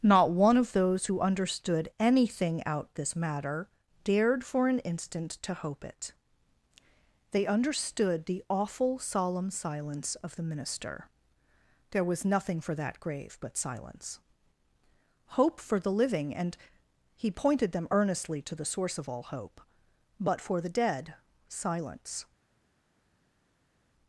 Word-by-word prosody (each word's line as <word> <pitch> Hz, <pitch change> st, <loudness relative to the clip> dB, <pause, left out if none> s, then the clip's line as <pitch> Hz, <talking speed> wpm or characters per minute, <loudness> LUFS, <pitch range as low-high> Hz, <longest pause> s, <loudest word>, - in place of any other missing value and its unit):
Not 190 Hz, -6 st, +9 dB
one 205 Hz, +7 st, +8 dB
of 245 Hz, -1 st, +3 dB
those 185 Hz, -1 st, +3 dB
who 190 Hz, -2 st, 0 dB
understood 185 Hz, -3 st, +1 dB
anything 220 Hz, -9 st, +4 dB
out 150 Hz, -2 st, -3 dB
this 155 Hz, +1 st, -2 dB
matter 155 Hz, +1 st, -3 dB, 0.4 s
dared 225 Hz, +6 st, +4 dB
for 260 Hz, 0 st, +3 dB
an 255 Hz, -1 st, +3 dB
instant 170 Hz, -3 st, -5 dB
to 190 Hz, -, -4 dB
hope 155 Hz, -5 st, -7 dB
it. -, -, -9 dB, 1.2 s
They 200 Hz, 0 st, +3 dB
understood 210 Hz, -, +1 dB
the 185 Hz, +2 st, -4 dB
awful 210 Hz, +7 st, +1 dB
solemn 185 Hz, -5 st, -1 dB
silence 150 Hz, -4 st, -4 dB
of 175 Hz, -4 st, -10 dB
the 175 Hz, -, -5 dB
minister. 155 Hz, -5 st, -6 dB, 0.8 s
There 190 Hz, -3 st, +2 dB
was 175 Hz, -2 st, -1 dB
nothing 195 Hz, -3 st, +1 dB
for 165 Hz, 0 st, -4 dB
that 150 Hz, -3 st, -5 dB
grave 150 Hz, -5 st, -7 dB
but -, -, -9 dB
silence. -, -, -5 dB, 1.1 s
Hope 275 Hz, +5 st, +4 dB
for 210 Hz, -3 st, 0 dB
the 195 Hz, -, 0 dB
living, 195 Hz, -, +2 dB
and 175 Hz, 0 st, -4 dB, 0.6 s
he 225 Hz, -, -1 dB
pointed 250 Hz, -1 st, +2 dB
them 170 Hz, -3 st, -3 dB
earnestly 185 Hz, -7 st, +2 dB
to 165 Hz, -, -7 dB
the 155 Hz, -2 st, -8 dB
source 180 Hz, +1 st, -1 dB
of 145 Hz, -4 st, -8 dB
all 120 Hz, -1 st, -6 dB
hope; -, -, -11 dB, 0.6 s
but -, -, 0 dB
for 185 Hz, -3 st, -1 dB
the 180 Hz, -, -5 dB
dead, 170 Hz, -, 0 dB, 0.3 s
silence. 165 Hz, -, -5 dB
180 Hz, 135 wpm, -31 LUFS, 160-205 Hz, 1.2 s, Not